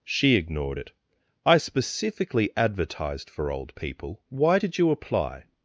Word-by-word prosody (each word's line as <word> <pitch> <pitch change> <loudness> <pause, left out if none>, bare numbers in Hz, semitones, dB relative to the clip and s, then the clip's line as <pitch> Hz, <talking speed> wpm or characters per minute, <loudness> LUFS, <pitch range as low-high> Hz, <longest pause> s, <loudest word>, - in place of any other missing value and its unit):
She 135 -3 +4
ignored 75 -8 -2
it. - - -10 0.5
"I 170 - +9
specifically 150 - -1
advertised 85 -10 -2
for 75 - -4
old 65 -1 -8
people. 95 +6 -9
Why 155 +8 +4
did 200 -4 -3
you 170 -3 +4
apply?" 65 - -3
115 Hz, 140 wpm, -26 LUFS, -, 0.5 s, I